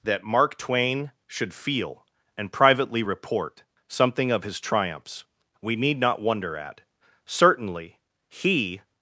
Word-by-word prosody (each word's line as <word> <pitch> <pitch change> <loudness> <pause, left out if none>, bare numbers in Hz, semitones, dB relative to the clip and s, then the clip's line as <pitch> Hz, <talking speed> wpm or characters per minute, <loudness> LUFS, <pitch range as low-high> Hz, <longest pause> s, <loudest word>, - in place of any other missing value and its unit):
That 100 -2 -1
Mark 120 +7 +2
Twain 130 +3 -1 0.2
should - - -6
feel - - -4 0.3
and 105 -2 -7
privately 135 -3 +5
report 100 - -5 0.2
something 125 0 +1
of 105 -3 -1
his 105 -4 -7
triumphs - - -3 0.4
we 115 +2 -3
need 140 +4 +1
not 125 -3 +1
wonder 110 -3 -2
at. - - -12 0.4
Certainly 85 -5 +2 0.3
he 100 - 0
115 Hz, 125 wpm, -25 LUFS, 105-135 Hz, 0.4 s, privately